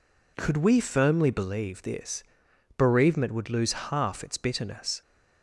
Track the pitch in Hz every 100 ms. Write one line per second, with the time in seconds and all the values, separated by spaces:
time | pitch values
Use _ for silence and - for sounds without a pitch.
0 | _ _ _ - - 147 180 247 - 135
1 | 139 165 147 107 95 104 101 92 - -
2 | - - _ _ _ _ _ - 131 123
3 | 151 151 120 113 107 117 117 - - 147
4 | 113 - - - 123 - 104 107 - -
5 | _ _ _ _